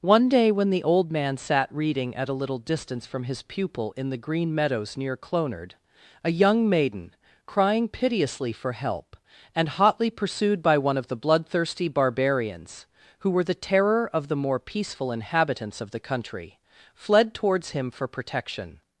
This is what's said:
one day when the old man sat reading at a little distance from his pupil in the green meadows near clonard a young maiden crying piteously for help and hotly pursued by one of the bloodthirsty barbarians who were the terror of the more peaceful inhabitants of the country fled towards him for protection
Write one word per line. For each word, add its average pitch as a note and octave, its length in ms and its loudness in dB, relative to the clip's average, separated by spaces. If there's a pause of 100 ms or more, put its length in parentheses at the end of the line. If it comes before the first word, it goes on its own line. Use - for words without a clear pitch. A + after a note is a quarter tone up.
one A3+ 280 6
day A#3 220 6
when G3 200 2
the F#3 100 2
old E3+ 300 2
man C#3 260 -2
sat C#3 340 0
reading C3+ 440 -2
at C3 140 -4
a C3+ 100 -4
little C3+ 180 -4
distance B2 480 -6
from B2+ 200 -6
his B2+ 180 -6
pupil B2+ 520 -6
in C3+ 140 -4
the C3 80 -4
green D#3+ 360 -2
meadows C3+ 440 -2
near C3+ 180 -4
clonard B2 600 -4 (480)
a E3 80 -2
young G3+ 360 4
maiden B2 480 0 (300)
crying G#3+ 420 2
piteously F#3 640 -2
for B2+ 200 -6
help A#2 440 -6 (380)
and E3 240 0
hotly A3 320 4
pursued G3+ 540 0
by D#3 160 6
one C#3 180 2
of B2+ 100 -4
the B2+ 80 -4
bloodthirsty D#3+ 720 0
barbarians B2+ 1000 -2 (320)
who G3+ 100 0
were F3+ 140 2
the F3 100 -2
terror G3+ 580 2
of D3+ 160 -2
the D3+ 80 -2
more C#3 220 0
peaceful C3+ 540 -6
inhabitants A#2 720 -2
of G#2 100 -8
the A#2 80 -8
country G2+ 580 -8 (380)
fled A3 400 2
towards F#3 340 0
him B2+ 220 -4
for - 160 -6
protection G2 720 -8 (220)